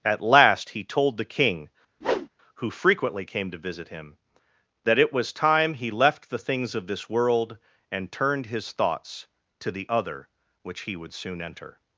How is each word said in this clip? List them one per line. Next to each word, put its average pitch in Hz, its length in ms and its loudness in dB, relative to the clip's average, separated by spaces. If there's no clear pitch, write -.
At 107 180 0
last 117 480 8
he 104 140 -10
told 143 340 0
the 107 80 -4
king, 87 440 0
who 113 160 -6
frequently 101 540 -4
came 95 260 -4
to 85 60 -10
visit 85 320 -8
him, 78 280 -14
that 113 140 6
it 151 120 6
was 127 220 -2
time 156 400 2
he 117 180 -6
left 127 380 2
the 123 80 -6
things 127 380 -4
of 98 120 -4
this 95 220 -6
world 117 480 0
and 95 200 -6
turned 139 360 -2
his 107 240 -6
thoughts - 560 -2
to 110 120 -4
the 95 180 -8
other 90 380 -2
which 90 200 -10
he 101 140 -8
would 82 180 -12
soon 90 280 -8
enter. 82 380 -14